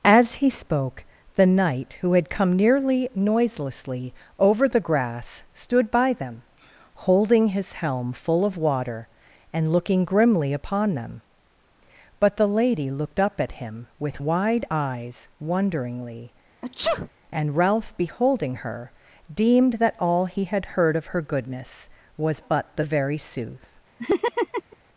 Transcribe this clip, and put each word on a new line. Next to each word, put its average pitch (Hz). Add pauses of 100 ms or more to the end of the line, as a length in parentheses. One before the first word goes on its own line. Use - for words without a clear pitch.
As 233
he 277
spoke - (300)
the 196
knight, 185
who 180
had 180
come 185
nearly 254
noiselessly 151 (260)
over 208
the 233
grass, 127 (100)
stood 240
by 254
them, 123 (540)
holding 214
his 190
helm 127
full 165
of 196
water, 127 (460)
and 160
looking 180
grimly 185
upon 196
them; 117 (960)
but 202
the 214
Lady 208
looked 139
up 196
at 131
him 117 (100)
with 143
wide 196
eyes 127 (100)
wonderingly, 123 (960)
and 147
Ralph, 196
beholding 190
her, 117 (420)
deemed 240
that 226
all 175
he 190
had 190
heard 160
of -
her 175
goodness 127 (280)
was 156
but -
the 165
very 143
sooth. - (1160)